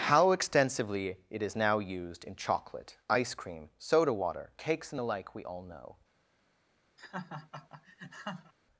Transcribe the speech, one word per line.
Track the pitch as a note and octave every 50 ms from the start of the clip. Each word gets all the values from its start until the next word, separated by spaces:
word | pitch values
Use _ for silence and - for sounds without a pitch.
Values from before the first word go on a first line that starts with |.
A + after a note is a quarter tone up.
| -
How | - D3 D3+ F3 F#3+
extensively | F#3 F3+ - - - D3 C3+ C3 C3 - A#2+ G#2 G2+ G2 G2 F#2 F#2 - _ _
it | - G#2 G#2
is | G2 -
now | A2 A2 G#2+ G#2+
used | G#2+ G2+ F#2 F#2 F2+ F2 E2+ E2+ - -
in | - F#2+
chocolate, | - - - G#2 - - - - A#1+ - - - _ _
ice | - G#2+ A#2+ B2 - -
cream, | - - G2 E2+ D#2+ D2+ - _
soda | _ - - D#3+ D#3+ E3 D3
water, | A#2 G2 F#2 E2+ D2+ - - - _
cakes | - - D3+ D#3+ D#3 - - -
and | C#3
the |
like | A#2+ A#2 G#2+ G2 F2+ - -
we | A2
all | - - F2+ F2+
know. | F#2 F2+ E2+ C2+ A#1+ - - _ _ _ _ _ _ _ _ _ _ _ _ _ _ _ _ _ _ _ _ _ - - - F#3 F3+ - D#3+ D3+ - _ - D#3 - _ - - _ - - _ F#3 - - - - G#3 F#3 - - - _ _ _ _ _